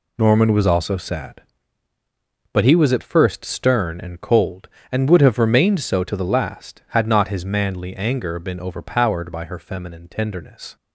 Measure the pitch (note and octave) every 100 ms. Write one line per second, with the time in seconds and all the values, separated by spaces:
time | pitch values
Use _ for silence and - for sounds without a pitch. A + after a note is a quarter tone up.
0 | _ - A2 G#2+ A2+ G#2 F#2+ F2 - F#2+
1 | - E2 C#2 - _ _ _ _ _ _
2 | _ _ _ _ _ G#2+ G#2+ E3+ C#3+ A#2+
3 | - E3 A#2 - - - C3 B2 F2 E2+
4 | F2+ F2+ - A#2 F2+ F2+ - _ _ C3
5 | C3+ E3+ C#3 A#2 A2+ A#2+ F#3+ F#3+ - F#2+
6 | F2+ F#2 F2+ A#2+ G#2+ - - - _ A#2
7 | G#2+ G#2+ F2+ G2 F#2 G#2 G2+ F#2 F2+ F#2
8 | G#2+ C3 - E2+ F2 F2+ F#2 F2+ - A#2+
9 | A#2+ F2 E2+ E2 E2 F2+ _ F#2+ F2 E2+
10 | E2+ - G#2+ F#2 - - - - _